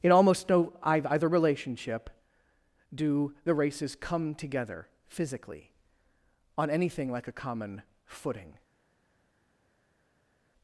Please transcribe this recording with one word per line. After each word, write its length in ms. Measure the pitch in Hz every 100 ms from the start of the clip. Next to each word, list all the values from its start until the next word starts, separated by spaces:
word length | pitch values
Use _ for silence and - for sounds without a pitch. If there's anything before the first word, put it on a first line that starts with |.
In 80 | 180
almost 380 | 180 196 185 -
no 240 | 180 170 -
either 460 | 156 156 147 147 160
relationship 800 | 170 160 143 - 117 - 113 - - _ _ _ _ _ _ _
do 400 | 139 151 143 143 -
the 100 | 170
races 420 | 151 147 143 143
come 380 | - - 170 156
together, 540 | 147 147 135 110 85 - _ _
physically, 680 | - 156 127 - 76 - _ _ _ _ _ _ _ _ -
on 120 | 156
anything 420 | 156 180 - 135
like 160 | 123 120
a 40 |
common 520 | - 139 117 104 101 - _
footing. 520 | _ - 151 110 82 - _ _ _ _ _ _ _ _ _ _ _ _ _ _ _ _ _ _ _ _